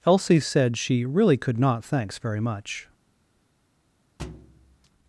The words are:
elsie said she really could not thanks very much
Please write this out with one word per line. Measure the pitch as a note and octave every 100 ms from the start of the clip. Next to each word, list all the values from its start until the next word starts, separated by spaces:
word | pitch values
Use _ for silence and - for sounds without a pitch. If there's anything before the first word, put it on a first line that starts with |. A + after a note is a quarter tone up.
elsie | - F#3+ - E3+
said | - D#3 B2 A#2
she | - B2
really | B2 D#3 A3 C3
could | - A#2
not | C3+ A#2
thanks | - C#3+ G2 -
very | A#2 G#2+
much | A#2 G#2 - - - _ _ _ _ _ _ _ _ _ _ _ _ _ - D#3 - _ _ _ _ _